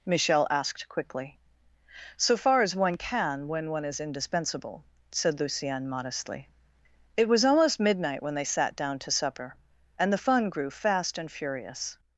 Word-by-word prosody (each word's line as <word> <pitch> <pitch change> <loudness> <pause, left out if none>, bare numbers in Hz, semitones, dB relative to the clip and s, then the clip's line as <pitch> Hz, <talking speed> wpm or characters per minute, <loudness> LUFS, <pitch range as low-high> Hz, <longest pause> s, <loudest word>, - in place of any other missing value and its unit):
Michel 160 -4 +4
asked 145 -2 -2
quickly. 130 +2 -7 0.8
"So 240 - +5
far 265 +1 +5
as 190 -3 0
one 185 -2 +2
can 145 - -2
when 160 0 -4
one 155 -1 -4
is 145 -2 -5
indispensable," 150 +2 -4 0.3
said 145 - +1
Lucien 140 -2 -3
modestly. 130 -1 -6 0.7
It 225 +1 +4
was 235 +1 +6
almost 300 +1 +6
midnight 180 -11 +1
when 150 0 -4
they 145 0 -2
sat 135 - 0
down 140 -2 -4
to - - -10
supper, 130 -3 -1 0.4
and 185 +3 +3
the 200 - +3
fun 250 +1 +2
grew 145 -5 -5
fast 185 +2 0
and 165 -2 -7
furious. 135 -4 -7
155 Hz, 160 wpm, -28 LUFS, 140-195 Hz, 0.8 s, was